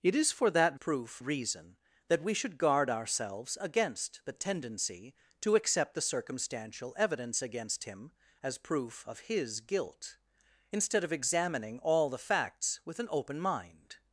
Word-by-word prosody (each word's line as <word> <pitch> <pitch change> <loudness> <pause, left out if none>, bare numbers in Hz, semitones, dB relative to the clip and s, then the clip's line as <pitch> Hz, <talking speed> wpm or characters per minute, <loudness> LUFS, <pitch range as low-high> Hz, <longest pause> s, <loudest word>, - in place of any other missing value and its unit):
It 370 - +5
is 310 +1 +6
for - - +4
that 165 -4 +6
proof 130 -4 -4
reason 120 - -3 0.3
that 170 -1 +4
we 215 +3 +1
should 255 +6 -2
guard 145 -3 +5
ourselves 115 0 -2
against 200 +3 0
the - - -6
tendency 120 - -3 0.3
to 215 0 +5
accept 220 - +4
the - - -4
circumstantial 125 0 -3
evidence 130 - +1
against 120 -3 -3
him 105 - -13 0.3
as 135 0 -3
proof 135 -9 -4
of - - -10
his 115 - -2
guilt, 405 - -4 0.5
instead 210 0 +3
of 170 -1 -2
examining 165 -7 +1
all 160 0 +4
the 130 - -5
facts - - +1
with 165 - -10
an 235 - -2
open 145 0 -2
mind. 85 - -4
145 Hz, 155 wpm, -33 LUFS, 115-190 Hz, 0.5 s, is